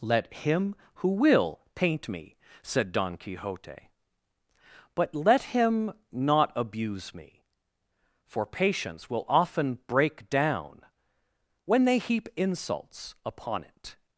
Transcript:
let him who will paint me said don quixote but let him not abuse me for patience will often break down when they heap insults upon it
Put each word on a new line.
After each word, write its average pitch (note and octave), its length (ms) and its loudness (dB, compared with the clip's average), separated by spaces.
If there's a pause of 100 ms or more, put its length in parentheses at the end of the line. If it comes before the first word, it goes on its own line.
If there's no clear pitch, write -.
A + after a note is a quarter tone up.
let A2+ 320 0
him F#3 420 -2 (200)
who - 140 -2
will G3 520 2 (140)
paint D#3+ 340 -2
me E2+ 260 -10 (280)
said A2 280 -2
don F2+ 260 -2
quixote F2+ 760 -12 (1040)
but F3 200 0
let G3+ 280 4
him A3+ 500 0 (180)
not D3 440 2
abuse A2 580 -4
me D#2 300 -20 (840)
for G#2 220 -2
patience F3 640 -2
will A2+ 180 -2
often D3 580 2
break C#3 440 0
down C3+ 520 0 (840)
when B3+ 200 4
they B3+ 140 4
heap - 380 -2
insults - 760 -6 (100)
upon G#2 400 -6
it - 320 -20 (220)